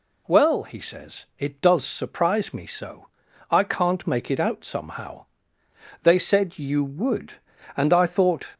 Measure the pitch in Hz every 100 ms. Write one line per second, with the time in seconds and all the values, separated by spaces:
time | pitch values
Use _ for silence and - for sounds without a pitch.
0 | _ _ - 180 311 254 - 101 - 117
1 | 73 - - _ 143 131 180 170 - -
2 | 127 - 170 214 - 95 87 - 95 -
3 | - _ _ _ _ 170 202 - 180 185
4 | - 123 - 139 185 233 - - 80 -
5 | 104 - _ _ _ _ _ _ - -
6 | 165 180 - 202 190 - 139 147 139 143
7 | 254 208 - - _ _ - - 147 170
8 | 175 - 180 160 -